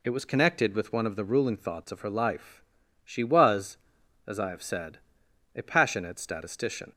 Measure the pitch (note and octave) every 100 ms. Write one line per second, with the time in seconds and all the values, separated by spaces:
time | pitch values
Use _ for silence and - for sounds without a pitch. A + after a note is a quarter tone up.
0 | B2 B2+ - C3+ E3 E3+ A2 G2+ - A#2
1 | A2+ G2+ G2 C3 C3 G#2 - E2 - F#2
2 | G#2+ G#2 A#2 D#2 - - _ _ _ _
3 | - - A#2 E3+ B2+ G2+ G2 - _ _
4 | _ _ - G#2 F#2+ F2 - F2+ D#2+ D2
5 | _ _ _ _ _ - - E3+ C#3+ G#2
6 | F2 F2+ - E2 - - A#2 - -